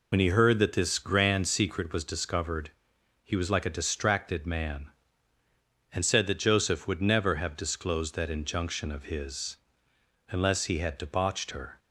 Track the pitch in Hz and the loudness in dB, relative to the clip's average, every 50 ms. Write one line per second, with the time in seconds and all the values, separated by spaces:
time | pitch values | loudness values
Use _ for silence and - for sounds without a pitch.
0 | _ _ - 95 95 90 90 110 117 117 117 104 107 - - 104 87 85 - - | _ _ 2 4 4 4 6 6 6 6 6 4 2 2 2 0 0 0 -2 -4
1 | - - 92 98 98 98 98 95 92 - - - 107 90 - - 87 82 - 85 | -2 2 4 4 6 6 4 2 0 -2 2 0 0 0 0 -6 -6 -4 -4 -6
2 | 76 - 90 80 - - - 87 82 80 82 80 76 - _ _ _ _ _ _ | -4 -4 -6 -6 -4 -2 -2 -2 -2 -2 -4 -6 -6 -10 _ _ _ _ _ _
3 | _ _ _ _ _ - 104 92 90 85 101 92 - - 82 85 82 - - - | _ _ _ _ _ -2 -2 -2 0 0 0 0 0 -2 -4 -4 -4 -4 -4 0
4 | - 107 101 98 - - 92 80 76 85 85 80 80 78 73 71 71 - _ _ | 2 2 2 2 0 -4 -6 -4 -4 -4 -2 -2 -2 -4 -6 -8 -10 -14 _ _
5 | _ _ _ _ _ _ _ _ _ _ _ _ _ _ _ _ _ _ - 95 | _ _ _ _ _ _ _ _ _ _ _ _ _ _ _ _ _ _ -6 -4
6 | 87 - - 113 101 95 98 90 - 110 107 104 - - 90 78 - - 95 82 | 0 4 4 4 4 2 -2 2 4 4 4 4 4 2 -2 -2 0 -4 -2 0
7 | 98 101 110 110 98 98 80 73 90 82 76 - 98 92 - - - 92 85 80 | 2 2 4 4 2 2 0 0 -2 -6 -4 -6 -6 -6 -6 -4 -2 -2 -2 -2
8 | 80 78 - 90 82 76 80 76 76 - - 87 82 82 - - - 76 73 71 | -2 -4 -4 -6 -4 -4 -4 -6 -4 -4 -4 -4 -4 -4 -4 -6 -4 -6 -6 -8
9 | - - 82 73 69 69 67 - - - - _ _ _ _ _ _ _ _ _ | -6 -6 -6 -6 -6 -8 -8 -8 -10 -10 -12 _ _ _ _ _ _ _ _ _
10 | _ _ _ _ _ - - 92 92 95 95 - - - 92 78 85 82 71 - | _ _ _ _ _ -6 -2 0 2 2 2 0 -2 -2 -2 -2 -2 -4 -6 -6
11 | - 73 - 92 92 98 95 - - - - 69 65 - - _ _ _ | -10 -4 -2 0 0 0 -2 -4 -10 -8 -10 -12 -12 -14 -16 _ _ _